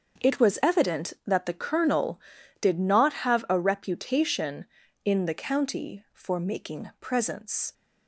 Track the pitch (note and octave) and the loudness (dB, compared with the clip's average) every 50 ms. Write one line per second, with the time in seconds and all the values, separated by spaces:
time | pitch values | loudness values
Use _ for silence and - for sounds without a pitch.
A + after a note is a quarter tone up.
0 | _ _ _ - - C4+ C4 - A#3+ G#3 F#3+ - - D#4+ F4 F4+ C4 G3 E3 F3 | _ _ _ 2 2 2 4 6 4 4 4 4 0 2 4 4 2 2 0 -4
1 | E3+ - - _ _ - G3 F3+ - - F3 - - - D4+ E4 E4+ D4+ F3+ D3+ | -6 -8 -12 _ _ 0 0 0 0 -2 -6 -6 -4 -2 0 2 2 2 2 2
2 | - - F3 _ - - - - - - _ _ - F#3+ E3+ E3+ F#3+ F#3 G3 A3 | 0 -2 -6 _ -16 -20 -20 -20 -20 -20 _ _ 0 2 2 2 2 4 6 6
3 | C4 D4+ - - - B3+ A#3+ A#3 A#3 - F#3 F3+ F3 G3 G3 - - - F3 E3+ | 4 4 0 -2 0 0 0 0 2 0 0 2 2 0 0 0 -4 -6 -6 -6
4 | - - B3 C#4+ D#4 - - - D#3+ C#3+ C#3+ D3 E3+ _ _ _ _ _ _ _ | -4 -2 0 0 0 0 -2 -4 -4 -4 -6 -8 -14 _ _ _ _ _ _ _
5 | _ G#3 G3+ G3 F#3 E3 D#3+ - - - C4+ C#4+ C#4+ C4+ - - - - - G3+ | _ 0 2 2 0 0 -4 -6 -4 -2 -2 0 0 -2 -4 -6 -8 -8 -12 -14
6 | _ _ _ _ - - F3+ F3 F3 F#3+ - - _ - D#3 D3+ - - _ _ | _ _ _ _ -4 -4 -2 -2 -2 -4 -4 -6 _ -10 -10 -10 -10 -12 _ _
7 | - - B3+ B3 - - - - - - - - - - _ _ _ _ _ _ | -8 -2 -2 -2 -2 -2 -6 -10 -10 -10 -8 -8 -8 -10 _ _ _ _ _ _
8 | _ | _